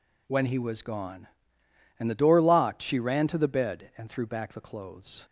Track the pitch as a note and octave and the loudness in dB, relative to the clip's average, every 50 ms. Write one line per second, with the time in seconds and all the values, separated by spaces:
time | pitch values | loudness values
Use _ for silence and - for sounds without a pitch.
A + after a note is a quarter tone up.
0 | _ _ _ _ _ _ C3+ C3+ C3+ B2 C3 B2+ A#2+ A#2 A2 G#2+ - A#2 A2 G#2 | _ _ _ _ _ _ 0 0 0 0 -2 -2 -2 -4 -6 -8 -8 -8 -8 -6
1 | F#2+ F2+ F#2+ F#2 F#2+ - _ _ _ _ _ _ _ _ _ _ _ _ _ _ | -8 -10 -12 -16 -20 -20 _ _ _ _ _ _ _ _ _ _ _ _ _ _
2 | A#2 A2+ A2+ G#2+ C#3+ D#3 E3 E3+ D#3+ E3 E3+ E3+ C3+ A2 - _ - - C#3+ B2+ | -4 -4 0 4 6 6 6 6 8 6 6 6 4 2 -4 _ -6 -2 -2 -2
3 | A#2 B2 C3 D3 D#3 D3+ - D#3+ D3+ C#3+ B2+ C3+ B2+ G#2+ F2+ E2+ - - _ - | 0 0 0 0 0 0 2 0 0 0 0 -2 -2 -2 -6 -10 -14 -20 _ -16
4 | A2+ G#2+ - - A#2 G#2+ A2+ A2 A2 - - A2 - - - G#2+ G2 F#2 E2 F2+ | -16 -10 -6 -6 -6 -4 -6 -8 -8 -8 -12 -16 -16 -12 -12 -12 -12 -12 -14 -16
5 | G2 - - - - _ | -16 -16 -16 -16 -18 _